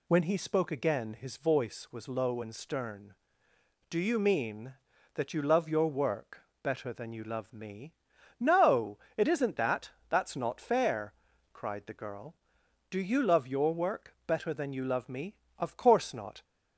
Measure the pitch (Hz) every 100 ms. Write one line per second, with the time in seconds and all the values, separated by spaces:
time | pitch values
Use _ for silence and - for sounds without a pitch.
0 | _ 175 160 196 - 190 175 135 160 143
1 | 110 110 131 - 160 151 113 - - 120
2 | 117 127 127 123 113 113 - 143 117 101
3 | 101 _ _ _ _ _ _ _ _ 170
4 | 196 233 202 185 113 107 120 131 _ _
5 | _ - 139 160 143 165 156 156 160 139
6 | 139 101 - - _ _ 143 127 131 113
7 | 117 113 107 113 101 110 107 101 151 _
8 | _ _ - _ 254 370 294 131 104 104
9 | - - 214 349 233 139 117 196 - _
10 | _ 180 - 147 120 - - 247 233 110
11 | 104 _ _ _ _ - 110 104 - 107
12 | 107 101 127 _ _ _ _ _ _ 190
13 | 185 262 233 170 127 135 151 165 175 226
14 | - _ - 160 - 156 139 135 131 127
15 | 120 127 180 _ _ _ 165 - 254 208
16 | - 123 101 - _ _ _